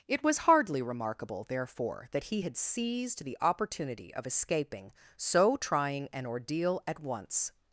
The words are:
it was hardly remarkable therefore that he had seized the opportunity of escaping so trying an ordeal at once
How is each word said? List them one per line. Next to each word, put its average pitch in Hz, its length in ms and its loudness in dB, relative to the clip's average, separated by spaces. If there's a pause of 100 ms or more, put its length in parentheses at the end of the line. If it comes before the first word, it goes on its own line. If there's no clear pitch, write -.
it 277 160 0
was 302 160 4
hardly 226 420 6
remarkable 113 600 -4
therefore 127 680 -4
that 143 140 -2
he 214 160 -2
had 180 180 -4
seized 240 680 -4
the 135 180 -8
opportunity 147 720 -2
of 117 120 -8
escaping 127 680 -2 (260)
so - 400 4
trying 143 560 0
an 131 120 -6
ordeal 151 640 -2
at 160 120 -6
once 123 520 -4 (220)